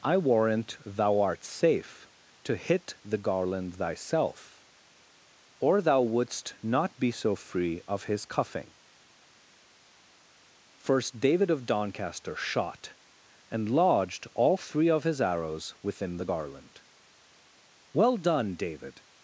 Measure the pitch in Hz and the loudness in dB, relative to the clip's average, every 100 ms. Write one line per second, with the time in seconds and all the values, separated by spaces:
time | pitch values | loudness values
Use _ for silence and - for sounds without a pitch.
0 | 135 185 147 113 110 110 113 - 104 101 | 2 2 4 4 4 2 -2 -12 -8 0
1 | 104 104 98 85 - - 170 110 - - | 4 4 2 0 -8 2 2 2 -4 -20
2 | - _ - _ - 107 - 180 - - | -20 _ -20 _ -6 -6 0 -2 -2 -16
3 | 104 107 104 95 92 95 92 90 85 76 | -6 -2 0 0 0 -2 -6 -4 -6 -6
4 | - 160 110 - - - - _ _ _ | -2 0 0 -4 -20 -20 -20 _ _ _
5 | _ _ _ _ _ _ 139 202 165 135 | _ _ _ _ _ _ 2 4 4 4
6 | 120 117 123 - - - 110 127 180 - | 4 2 0 -6 -12 -8 -2 0 -2 -2
7 | 127 - 110 98 - 92 87 85 - 101 | -2 0 -2 -2 -4 -2 -2 -4 -6 -6
8 | - 104 - - 127 - - - - _ | -4 -4 -2 -4 -2 -6 -12 -20 -20 _
9 | - _ _ - _ - _ _ _ _ | -20 _ _ -20 _ -20 _ _ _ _
10 | _ _ - _ _ _ _ _ - 135 | _ _ -20 _ _ _ _ _ 0 0
11 | - 113 135 175 190 151 123 107 104 92 | 0 0 2 2 2 0 0 -2 -2 -4
12 | 92 - - 78 - - 90 - - - | -8 -8 -10 -6 -4 -2 -4 -8 -18 -20
13 | _ _ - - _ 113 107 139 180 120 | _ _ -20 -20 _ -6 0 2 4 4
14 | 92 - - - 127 185 - 151 165 156 | 0 -6 -10 0 2 2 -2 0 2 2
15 | 165 143 101 87 80 78 - - 101 - | 0 0 0 0 -4 -6 -10 -6 -6 -4
16 | 92 87 90 85 73 67 65 - - _ | -6 -4 -4 -4 -6 -12 -20 -20 -20 _
17 | _ _ _ - _ _ _ _ _ 139 | _ _ _ -20 _ _ _ _ _ 2
18 | 233 240 170 151 107 87 90 78 69 - | 4 4 0 0 0 -2 -6 -6 -12 -16
19 | - _ | -20 _